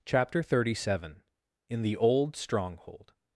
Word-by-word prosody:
CHAPTER 135 +6 +2
THIRTY 120 -7 +2
SEVEN. 95 -7 -4 0.5
IN 115 -1 -4
THE 105 0 0
OLD 135 +7 +3
STRONGHOLD. 90 - -6
115 Hz, 125 wpm, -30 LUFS, 100-130 Hz, 0.5 s, OLD